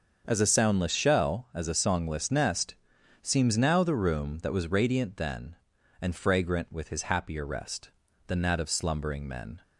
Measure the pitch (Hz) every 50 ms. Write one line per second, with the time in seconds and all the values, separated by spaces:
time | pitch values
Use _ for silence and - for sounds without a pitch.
0 | _ _ _ _ _ - 120 101 107 101 - - 113 107 104 92 87 85 - -
1 | - 139 151 120 82 71 85 120 - _ - 82 82 80 80 - - 104 92 87
2 | 82 80 78 78 - - 131 147 143 110 87 - - - - _ _ _ _ _
3 | _ _ _ _ _ - - 139 127 120 107 110 127 147 165 185 180 170 156 117
4 | 95 87 78 76 73 73 73 80 - 78 87 98 85 80 92 98 117 120 127 131
5 | 127 92 98 - 82 73 65 58 60 71 82 _ _ _ _ _ _ _ _ _
6 | 87 90 82 - - 101 92 92 87 85 87 85 82 _ - 80 78 - 80 78
7 | - - 95 87 - - 78 76 73 69 71 60 - - - - - - _ _
8 | _ _ _ _ _ - 92 87 87 87 87 82 85 - - - - 85 78 76
9 | 73 76 71 71 71 69 64 62 52 53 69 90 _ _ _